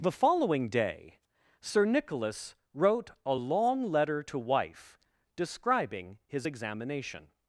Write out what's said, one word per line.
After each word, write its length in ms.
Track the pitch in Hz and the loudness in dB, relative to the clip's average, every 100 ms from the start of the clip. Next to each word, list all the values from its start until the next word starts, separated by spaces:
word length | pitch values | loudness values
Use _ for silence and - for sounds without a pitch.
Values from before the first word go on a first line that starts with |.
The 100 | 170 | 0
following 560 | - 269 359 240 143 120 | 4 4 4 2 0 2
day 520 | 117 104 80 82 _ _ _ _ _ | 0 0 -4 -16 _ _ _ _ _
Sir 240 | - 220 | 0 2
Nicholas 680 | 208 269 - 139 110 107 - - _ | 4 2 0 -2 -2 -4 -14 -18 _
wrote 380 | 135 196 233 - - | 2 2 2 -4 -10
a 120 | 135 | -2
long 500 | 131 123 175 233 262 | -2 0 2 2 0
letter 400 | 240 151 151 147 | 2 2 2 -2
to 160 | 143 143 | -4 -6
wife 640 | 117 131 82 87 - _ _ _ _ | 0 0 0 -8 -20 _ _ _ _
describing 840 | - 170 - 240 254 131 101 90 98 _ | -6 -6 -4 0 0 0 -6 -10 -16 _
his 200 | 143 | -4
examination. 840 | 147 127 110 107 120 143 127 85 78 _ | -4 -6 -6 -4 -4 -6 -6 -12 -16 _